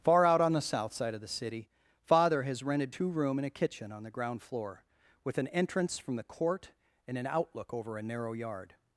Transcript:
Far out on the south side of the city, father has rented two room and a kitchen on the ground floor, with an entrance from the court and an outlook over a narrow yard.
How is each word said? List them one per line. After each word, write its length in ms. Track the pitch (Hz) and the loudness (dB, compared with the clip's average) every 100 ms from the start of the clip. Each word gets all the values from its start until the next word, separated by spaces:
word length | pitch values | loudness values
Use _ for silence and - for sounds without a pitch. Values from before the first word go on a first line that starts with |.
Far 220 | - 175 | 8 8
out 160 | 175 165 | 8 6
on 120 | 165 | 6
the 80 | 156 | 2
south 320 | - 123 110 | 0 -2 -4
side 200 | - 117 | -4 -4
of 80 | 110 | -4
the 60 | 104 | -8
city, 420 | - 117 113 110 _ _ _ | -8 -6 -8 -12 _ _ _
father 380 | - 165 170 147 | 4 6 6 2
has 200 | 131 127 | 0 -4
rented 300 | 135 143 135 | -2 0 -2
two 180 | - 180 | -2 -2
room 320 | 165 139 135 | 0 0 0
and 60 | 139 | -4
a 40 | |
kitchen 420 | - 160 - 107 | -2 -2 -2 -12
on 120 | 107 | -12
the 80 | 110 | -10
ground 320 | 127 120 120 | -4 -4 -4
floor, 400 | - 123 104 92 _ _ _ _ | -6 -6 -6 -10 _ _ _ _
with 160 | 135 143 | -4 -2
an 80 | 135 | -2
entrance 500 | 175 180 190 180 - | 0 0 0 -2 -4
from 180 | - 120 | -6 -6
the 80 | |
court 460 | - - 165 185 - _ _ _ - | -6 -2 -2 -2 -8 _ _ _ -8
and 100 | 127 | -6
an 80 | 131 | -2
outlook 480 | 156 170 117 104 | -2 -2 -8 -8
over 240 | 120 110 107 | -8 -6 -8
a 40 | |
narrow 300 | 110 117 117 | -6 -4 -4
yard. 420 | 113 117 98 90 _ _ | -6 -8 -10 -14 _ _